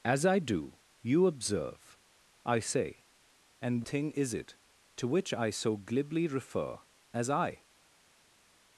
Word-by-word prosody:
As 135 +8 +4
I 190 +1 +7
do, 105 - -2 0.3
you 165 +11 +7
observe, 130 - -2 0.4
I 120 0 +3
say! 110 - -1 0.6
and 120 -1 0
thing 145 +4 -1
is 135 -5 0
it - - -8 0.4
to - - -1
which 185 +8 +2
I 115 -2 +1
so 110 +1 0
glibly 140 - 0
refer 135 -6 -3 0.3
as 120 +3 -1
I? 145 - +1
130 Hz, 130 wpm, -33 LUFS, 115-150 Hz, 0.6 s, I